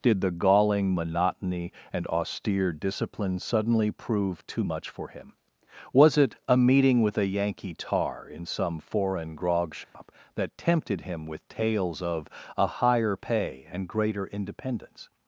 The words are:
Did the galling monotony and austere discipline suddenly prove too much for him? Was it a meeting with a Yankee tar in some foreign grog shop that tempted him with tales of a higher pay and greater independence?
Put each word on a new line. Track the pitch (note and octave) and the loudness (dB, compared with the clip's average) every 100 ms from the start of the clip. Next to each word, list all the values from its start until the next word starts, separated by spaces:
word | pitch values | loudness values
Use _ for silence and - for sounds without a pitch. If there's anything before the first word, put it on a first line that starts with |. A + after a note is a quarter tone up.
Did | A#2+ G2+ | 4 4
the | F#2+ | 0
galling | E2+ F#2+ G2+ G#2+ G2+ G2 | 2 6 6 6 2 2
monotony | F2+ E2 E2+ F2+ - F#2 F2+ F2 - - | 0 0 0 0 0 -4 -4 -6 -10 -8
and | F#2 E2+ | -6 -2
austere | E2+ E2 - A2+ G2 F#2 | -2 -4 -4 -2 0 0
discipline | D#2+ G2 - A2+ - G2 F2+ | 0 -4 -4 -6 -4 -4 -4
suddenly | - A2 G#2+ A2+ G#2+ | 0 0 2 2 0
prove | - - G#2+ G2 F2 - | -4 -2 0 0 -4 -8
too | - | -4
much | F#2 D#2 - | -2 -4 -8
for | - D#2+ | -12 -12
him? | - - _ _ _ _ - - | -12 -18 _ _ _ _ -20 0
Was | B2+ D3+ D3+ | 6 8 6
it | C3+ - - | 2 0 2
a | B2+ | 4
meeting | B2 C3+ C3+ B2 | 6 6 6 4
with | G#2+ G#2+ | 4 2
a | G2 | 0
Yankee | G2 G#2 G2 F#2+ | 0 -2 -4 -10
tar | E2 - F#2+ D#2 B1+ - | -10 -2 0 0 -6 -12
in | D2+ | -12
some | E2+ - F2+ E2 | -10 -4 -4 -4
foreign | _ G#2+ F#2+ F#2 D#2+ | _ -2 0 -2 -6
grog | D#2 F2 E2+ E2+ | -4 0 0 0
shop | - - - - _ - | -6 -18 -20 -20 _ -12
that | - F#2+ - | -6 -6 -2
tempted | - E3+ - F#2+ | 0 0 0 -4
him | F#2+ E2 D#2 | -4 -8 -8
with | D#2 _ | -10 _
tales | - A2+ G#2+ F2+ D#2 | -4 -2 0 -2 -4
of | F2 E2 D2+ - - - | -4 -4 -8 -18 -10 -2
a | F#2+ | -2
higher | - B2 B2 A2 G2 | 2 2 2 0 -2
pay | - A2+ F2 C2+ C#2 | -2 -2 -2 -8 -10
and | F2 F2+ | -8 -4
greater | G#2+ G#2+ G2+ F#2+ | -2 -2 -2 -6
independence? | G#2 G2 - C3 A#2+ - - - _ | -6 -6 -6 -6 -6 -8 -20 -20 _